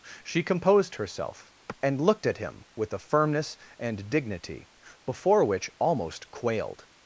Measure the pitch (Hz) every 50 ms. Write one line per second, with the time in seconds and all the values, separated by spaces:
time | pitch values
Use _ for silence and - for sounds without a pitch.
0 | - - - - - - - 170 165 - 185 175 175 185 208 202 185 - - -
1 | 104 92 - - 76 - - - - - _ _ _ - - _ - 139 139 131
2 | 151 196 214 - - 127 101 - 104 78 - - - _ _ - 107 - 101 95
3 | - - - 151 151 151 147 151 151 - - - - - - - 120 117 110 98
4 | 101 104 135 156 135 110 98 85 - - 80 64 107 - _ - - - - _
5 | _ - - - - 180 208 214 165 107 98 92 - - - _ - 160 170 120
6 | 85 80 - - - _ - - - 117 113 104 82 50 50 - - _ _ _
7 | _